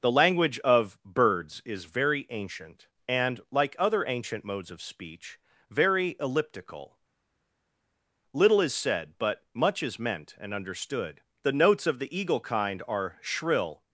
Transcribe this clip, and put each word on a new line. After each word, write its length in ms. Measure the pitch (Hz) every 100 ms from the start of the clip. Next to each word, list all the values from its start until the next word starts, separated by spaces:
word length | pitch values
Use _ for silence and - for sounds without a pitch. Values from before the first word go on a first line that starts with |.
The 100 | 123
language 460 | 127 170 175 165 117
of 380 | 135 120 104 -
birds 560 | 98 107 117 90 76 -
is 220 | - 98
very 400 | 85 123 143 147 -
ancient, 560 | 117 95 - 80 - _ _ -
and, 320 | 127 127 123 -
like 240 | 139 143 -
other 260 | 202 214
ancient 380 | 139 123 - 110
modes 280 | 101 98 87
of 100 | 87
speech, 580 | - - 85 82 - - _ _ _
very 460 | 107 185 190 180 -
elliptical: 760 | 139 139 151 95 - 76 69 _ _ _ _ _ _ _ _ _ _ _ _ _ _
little 280 | 139 208 208
is 120 | 160
said, 420 | - 135 92 76 _
but 240 | 110 98 _
much 300 | 120 165 -
is 160 | 135 -
meant 360 | 117 87 76 -
and 140 | 101
understood. 680 | 101 92 90 - 131 85 73 _ _
The 80 | 139
notes 340 | 139 175 208
of 140 | 170 127
the 180 | 139 180
eagle 220 | 180 135
kind 420 | - 110 101 92 -
are 300 | 104 92 -
shrill 640 | - - 165 139 85 76 _